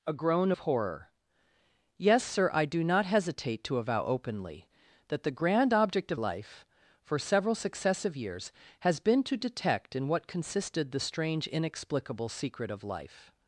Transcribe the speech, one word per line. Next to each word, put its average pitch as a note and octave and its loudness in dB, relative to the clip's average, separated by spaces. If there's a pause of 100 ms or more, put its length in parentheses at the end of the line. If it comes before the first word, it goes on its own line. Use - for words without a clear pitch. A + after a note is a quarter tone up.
(a D#3+ -2
groan E3 4
of F3+ 2
horror.)" G#2+ 0 (880)
Yes, G#3 6
Sir, - 2
I D#3 2
do E3 0
not F#3 4
hesitate F3+ 0
to C3 0
avow A2+ 0
openly, G#2 -4 (400)
that - -4
the C#3 -2
grand A3 2
object G3+ 2
of C3 -2
life, G#2 -6 (360)
for - -4
several G3+ 2
successive F#3+ -2
years, G2 -6 (300)
has F3 2
been B3+ 4
to C4 -2
detect F#3+ -2
in C3+ -2
what E3 0
consisted E3 -4
the C#3 -2
strange, D#3+ -2
inexplicable C3+ -4
secret A#2 -6
of G2+ -8
life. F2+ -8 (160)